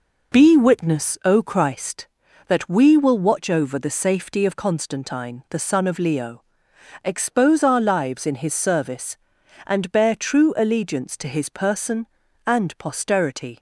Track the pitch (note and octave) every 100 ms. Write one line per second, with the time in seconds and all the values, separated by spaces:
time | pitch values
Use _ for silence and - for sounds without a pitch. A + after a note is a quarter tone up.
0 | _ _ _ B3 D#4 D#4+ A#3+ A#3 E3 D#3
1 | - - F#3 G#3 - G3+ D3 B2+ - -
2 | - _ _ _ _ E3+ - F3+ C#4+ D#4
3 | C#4 A#3 F#3 - - E3 C#3 C#3 D3 -
4 | F#3+ F#3+ - G3+ G3 - G#3 D#3+ - C#3
5 | C3 C3 A#2+ A#2+ _ E3 - F#3+ F#3 F3
6 | E3+ C#3+ A#2+ A#2 _ _ _ _ - -
7 | - F#3 - - C4+ D#4+ C#4 B3+ G#3+ F#3
8 | C3+ C3 D#3 C3+ D#3 - G3 E3+ B2+ B2+
9 | - - _ _ _ - - G3 F3+ G#3+
10 | A3 G#3+ - C#4 D#4 - A3 A3+ G3 C#3+
11 | B2+ - C#3+ D3+ C#3+ - G3 G#3 - A3
12 | A3+ _ _ _ - A#3+ F3 - D#3 -
13 | - G3 D#3 - B2+ A2+